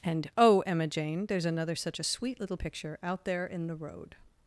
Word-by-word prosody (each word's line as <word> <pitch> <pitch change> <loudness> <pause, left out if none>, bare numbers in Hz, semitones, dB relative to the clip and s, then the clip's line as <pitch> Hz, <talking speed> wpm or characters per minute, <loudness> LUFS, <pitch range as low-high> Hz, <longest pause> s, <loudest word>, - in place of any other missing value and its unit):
And 160 -4 -2
oh, 225 -5 +9
Emma 165 -4 0
Jane, 160 +5 -3
there's 190 -5 -1
another 165 0 -1
such 170 +1 -4
a - - -7
sweet 240 +8 -2
little 190 -3 -5
picture 160 -2 -8
out 180 +1 -4
there 180 -1 -1
in 175 -2 -6
the 165 - -6
road. 150 -2 -13
170 Hz, 215 wpm, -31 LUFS, 160-190 Hz, -, oh